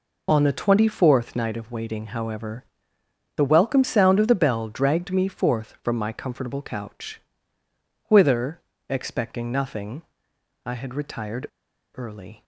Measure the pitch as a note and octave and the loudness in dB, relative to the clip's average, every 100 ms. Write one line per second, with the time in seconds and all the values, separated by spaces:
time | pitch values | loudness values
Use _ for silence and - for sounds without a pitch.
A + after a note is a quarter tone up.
0 | _ _ - D3+ D3 C#3 - G3 A3 - | _ _ 0 2 2 0 2 4 2 4
1 | E3 C3 A#2+ A#2 A2+ A2+ A2 A#2 A2+ G#2+ | 4 4 2 -4 -4 -6 -8 -8 -6 -6
2 | G#2+ A2+ A2+ A2 A2 A#2 _ _ _ _ | -6 -6 -6 -6 -8 -10 _ _ _ _
3 | _ _ _ - C3+ D#3 A3+ C4+ B3+ A3 | _ _ _ -2 4 4 4 2 2 4
4 | F#3 F#3+ G#3+ G3 C#3+ A#2 A2+ G#2+ C#3 E3 | 4 4 2 2 2 0 -4 0 0 0
5 | F3 F#3 F#3+ - E3+ A2+ A2+ _ - A#2+ | 0 -2 -2 0 0 0 -4 _ -4 -2
6 | G#2+ - C3 A#2+ B2+ C#3 - G#2+ G2+ _ | -4 -6 -8 -8 -6 -8 -6 -8 -10 _
7 | - - _ _ _ _ _ _ _ _ | -16 -16 _ _ _ _ _ _ _ _
8 | _ G#3+ D3 A#2+ B2+ E3 _ _ _ C3 | _ 6 6 2 -2 -8 _ _ _ -6
9 | - - A2+ - A#2+ C3 C3 G#2+ G2+ C#3 | -4 -6 -6 -6 -4 -4 -4 -6 -8 -10
10 | _ _ _ _ _ _ A#2+ B2 B2+ C3 | _ _ _ _ _ _ -8 -6 -6 -8
11 | C#3+ - G#2+ A#2 - _ _ _ _ - | -8 -8 -6 -6 -8 _ _ _ _ -12
12 | A#2+ G#2 F#2+ G#2+ | -10 -10 -14 -16